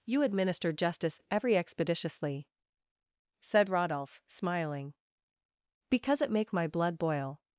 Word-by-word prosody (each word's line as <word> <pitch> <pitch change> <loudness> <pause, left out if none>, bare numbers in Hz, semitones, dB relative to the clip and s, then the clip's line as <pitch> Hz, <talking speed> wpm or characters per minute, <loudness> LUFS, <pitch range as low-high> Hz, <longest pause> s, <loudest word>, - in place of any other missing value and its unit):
"You 265 +5 +2
administer 185 -8 +1
justice 165 0 -1
every 215 +3 +3
expeditiously," 165 -4 -1 0.9
said 205 -2 +4
Rodolph, 160 -7 -1
smiling. 155 -6 -3 1.0
"Because 275 +4 +2
it 280 - +1
make 215 0 0
my 170 -2 +1
blood 170 +1 0
boil. 150 -3 -2
175 Hz, 110 wpm, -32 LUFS, 155-210 Hz, 1.0 s, said